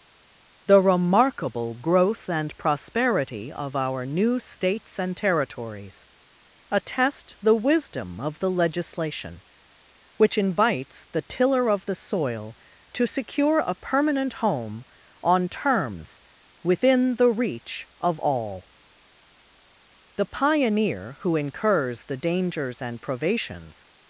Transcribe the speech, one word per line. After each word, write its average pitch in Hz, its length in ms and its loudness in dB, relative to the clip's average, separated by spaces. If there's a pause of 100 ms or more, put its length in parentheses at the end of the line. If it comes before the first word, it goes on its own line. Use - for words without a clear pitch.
(680)
The 202 120 10
remarkable 180 920 2
growth 180 560 2
and 156 260 -2
prosperity 147 960 -2
of 139 220 -8
our 131 320 -2
new 208 320 0
States - 640 -4
and 185 160 -4
Territories 117 920 -2 (640)
attest - 720 -2
the 220 140 4
wisdom 208 640 -2
of 151 220 -6
the 190 100 0
legislation 160 880 -4 (760)
which 214 200 4
invites 196 760 0
the 160 80 0
tiller 254 500 2
of 202 140 0
the 196 100 -2
soil 117 600 -4 (340)
to 247 160 0
secure 294 540 0
a - 140 -4
permanent 277 680 0
home 120 400 -2 (400)
on 180 240 2
terms 131 720 -2 (420)
within 254 520 4
the 247 140 4
reach 202 580 -4 (140)
of 165 180 0
all. 110 480 -2 (1500)
The 202 100 0
pioneer 214 920 0
who 170 160 0
incurs 143 680 0
the 139 120 -6
dangers 170 680 -2
and 120 200 -8
privations 123 840 -4 (240)